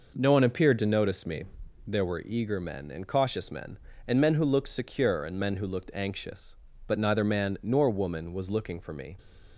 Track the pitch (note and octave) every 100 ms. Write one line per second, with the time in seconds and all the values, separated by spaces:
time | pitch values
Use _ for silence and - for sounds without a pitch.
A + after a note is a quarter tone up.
0 | - - C3 C#3+ B2+ - D#3 A2+ G#2 G#2+
1 | G2+ F#2 F2 D#2+ F#2+ - - - - G#2
2 | F2+ E2+ - A#2 G#2+ G2 F2 C#2+ D2 C#2+
3 | F#2 C#3 C3 G2 - C#2+ - - - -
4 | - B2 D3+ D#3 D3 C#3 - - A#2 -
5 | A#2+ E2+ D2+ F#2+ G2+ G2 G2+ F#2 - G2
6 | G2 G2 - - - - - - - G#2+
7 | G#2+ G#2+ G#2 G#2 G2 G2 G2+ C3 C#3+ G2+
8 | F#2 E2 E2+ F2+ F#2 G#2+ - E2+ - D2+
9 | C2+ F2+ - - -